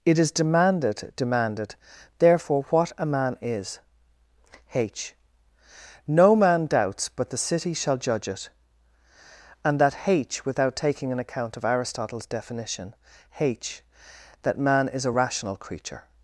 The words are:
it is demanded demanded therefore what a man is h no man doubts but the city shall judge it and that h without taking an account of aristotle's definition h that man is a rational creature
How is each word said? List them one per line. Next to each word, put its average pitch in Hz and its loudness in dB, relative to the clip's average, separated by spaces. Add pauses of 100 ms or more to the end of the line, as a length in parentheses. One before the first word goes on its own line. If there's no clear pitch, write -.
it 160 4
is 160 2
demanded 165 0
demanded 117 -2 (420)
therefore 165 4
what 165 2
a 170 -4
man 135 -2
is 107 -8 (920)
h - -4 (960)
no 175 8
man 175 4
doubts 110 0
but - -4
the 127 -6
city 170 -2
shall 139 -2
judge 117 -4
it - -8 (1120)
and 147 0
that 143 2
h 170 0
without 135 0
taking 143 -2
an 123 -4
account 120 -8
of 117 -8
aristotle's 120 -4
definition 113 -10 (440)
h - -4 (580)
that - -2
man 135 2
is 131 -6
a 127 0
rational 120 -2
creature - -14 (200)